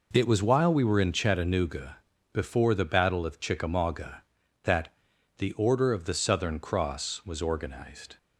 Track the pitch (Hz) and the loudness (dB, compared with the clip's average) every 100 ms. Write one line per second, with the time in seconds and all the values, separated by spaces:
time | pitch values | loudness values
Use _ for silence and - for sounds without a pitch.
0 | _ 127 117 107 104 135 170 156 117 104 | _ 2 4 2 4 4 4 4 4 4
1 | 92 - 110 90 87 92 87 69 67 - | 2 2 2 2 2 0 0 -4 -12 -18
2 | _ _ _ 110 - 123 117 95 82 95 | _ _ _ -6 -2 0 2 2 2 2
3 | 92 90 82 - - 90 82 90 82 80 | 2 0 -4 -6 -6 -4 -2 0 0 -4
4 | 85 - _ _ _ _ - 85 - _ | -12 -14 _ _ _ _ 0 0 -2 _
5 | _ _ _ - 98 - 107 127 131 104 | _ _ _ -8 -6 -2 0 2 0 -2
6 | 85 87 - 95 85 78 - 98 76 67 | -4 -4 0 0 0 -4 -2 -2 -2 -4
7 | - - 98 78 82 80 76 - - - | -10 -10 -10 -6 -2 -2 -6 -12 -16 -18
8 | - - _ | -20 -20 _